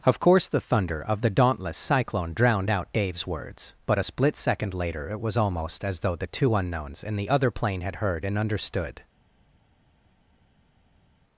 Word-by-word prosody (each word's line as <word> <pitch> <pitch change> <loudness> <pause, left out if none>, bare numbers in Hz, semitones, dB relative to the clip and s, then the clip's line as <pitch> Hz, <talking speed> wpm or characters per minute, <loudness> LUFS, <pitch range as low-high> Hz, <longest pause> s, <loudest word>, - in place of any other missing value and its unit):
Of 130 -1 +4
course 180 0 +6
the 145 - +1
thunder 85 -7 0
of 105 +7 -3
the 115 - +3
Dauntless' 125 +3 +2
Cyclone 85 -2 +1
drowned 110 -3 +3
out 95 -5 -2
Dave's 90 -6 -1
words, - - -6
but - - +2
a - - +1
split - - +2
second 100 -3 0
later 85 -5 -5
it 105 0 -6
was 115 +1 -2
almost 90 -5 0
as 95 -4 -3
though 95 -4 -1
the 95 +1 -7
two 135 -7 +2
unknowns 85 -7 -4
in 105 0 -5
the 100 0 -4
other 135 -3 +3
plane 100 -4 -3
had 90 0 -6
heard 90 -4 -2
and 100 +1 -2
understood. 105 -3 -2
100 Hz, 175 wpm, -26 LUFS, 90-110 Hz, -, course